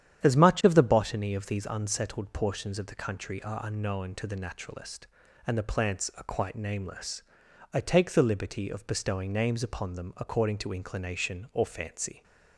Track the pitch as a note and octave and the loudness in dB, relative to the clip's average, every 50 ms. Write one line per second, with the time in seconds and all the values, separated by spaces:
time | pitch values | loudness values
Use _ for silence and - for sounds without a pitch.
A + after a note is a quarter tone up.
0 | _ _ _ _ - D3 B2 C#3+ F3 F#3 F3+ - - F#3+ D#3+ E3 C3+ G#2+ A#2 A2 | _ _ _ _ 4 6 8 10 8 8 8 8 6 8 8 8 8 8 6 6
1 | G#2 - - G#2+ G#2 G2+ G2+ G2 F#2+ - A2 G2+ G2 G#2+ A2 G#2+ G#2+ G#2 - - | 6 2 -4 -2 -2 0 -2 -2 -2 -2 -4 -4 -2 -4 -4 -2 -2 -2 -2 -2
2 | A2+ G2 - A#2+ G2+ G#2 - - A2+ G2+ F#2+ - - G#2 G2 G#2+ F#2+ - - - | -4 -4 -4 -8 -8 -6 -4 -2 -2 0 -2 -2 -6 -6 -6 -6 -8 -8 -10 -8
3 | - - G2 F#2+ - - F#2+ F#2+ - A2 A2 A2 G#2 G#2+ G#2+ G#2+ G#2 G2+ G2 G2 | -8 -8 -6 -8 -8 -8 -8 -8 -6 -8 -8 -6 -6 -6 -4 -2 -2 -2 -2 -2
4 | F#2 F#2 G2 - - G2+ G2+ F#2+ F#2 F2 - - - - - - - - - - | -4 -6 -6 -8 -6 -6 -4 -6 -6 -8 -8 -10 -14 -12 -12 -12 -12 -12 -14 -14
5 | - - _ - - - - - - - A#2 A2 G#2 - - - A2 G#2 F#2+ F#2 | -16 -20 _ -20 -20 -20 -20 -10 -4 -2 -2 0 0 0 0 2 2 2 0 -2
6 | - - - - - - - - G2+ F#2 - A2 G#2+ G2+ G#2 G2+ F#2+ F2+ - - | -6 -8 -8 -12 -12 -6 -4 -4 -4 -4 -4 -6 -4 -4 -4 -4 -6 -8 -10 -10
7 | - - - - _ _ - _ _ - - - - _ - C#3 - - - F3+ | -10 -12 -12 -12 _ _ -20 _ _ -20 -20 -20 -18 _ -4 -4 -2 4 4 4
8 | F3+ - - E3+ C3+ A2+ G#2+ G2+ G#2+ G#2+ - - G2 F#2+ F2 F2+ - - G#2+ - | 4 6 4 4 6 6 4 0 -2 -8 -6 -6 -6 -6 -6 -8 -6 -6 -6 -2
9 | - - G2 F#2+ F#2+ G2 G2 G#2+ A2+ A#2+ A#2 A#2 A#2 A2 - - G#2+ F2+ F2+ F2+ | -2 -2 -2 -2 -2 -2 0 0 0 0 0 -2 -4 -6 -4 -6 -6 -6 -6 -8
10 | F2 F#2+ - - - - - A#2 A2 G#2+ G#2 G2+ - G2+ F#2+ F#2 F#2+ - - G2 | -8 -10 -8 -10 -8 -2 0 2 2 2 0 -2 -4 -6 -6 -6 -6 -6 -6 -6
11 | F2+ F2+ F2+ - - - F#2+ F2 G#2 - _ A#2 A2 - - - E2 D#2+ - - | -6 -6 -4 -4 -4 -4 -4 -8 -10 -6 _ 0 0 0 -2 -8 -8 -8 -6 -8
12 | - - - - _ _ _ _ _ _ _ | -8 -8 -8 -14 _ _ _ _ _ _ _